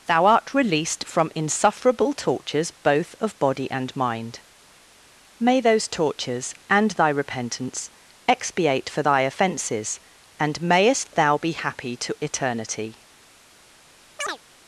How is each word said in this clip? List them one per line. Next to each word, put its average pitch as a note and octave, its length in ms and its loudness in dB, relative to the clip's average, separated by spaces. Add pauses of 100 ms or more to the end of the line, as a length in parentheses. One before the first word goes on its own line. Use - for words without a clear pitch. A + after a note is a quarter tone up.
Thou E3+ 180 4
art G#3+ 280 4
released F#3+ 520 0
from D#3+ 300 0
insufferable A3 760 0
tortures - 580 -2
both D3 480 0
of G#3+ 200 -4
body C3+ 300 0
and C3 260 -6
mind! A#2 440 -4 (1000)
may B3 220 2
those A3 260 4
tortures, - 680 -4 (140)
and G#3 220 4
thy E3 180 2
repentance, C3 800 -6 (380)
expiate - 600 -2
for - 140 -4
thy C#3+ 220 4
offences, C3+ 800 -2 (360)
and D3 240 -2
mayest F#3 520 2
thou D3 240 4
be E3 160 -2
happy C3 420 -6
to - 260 -6
eternity! A#2 760 -6 (1700)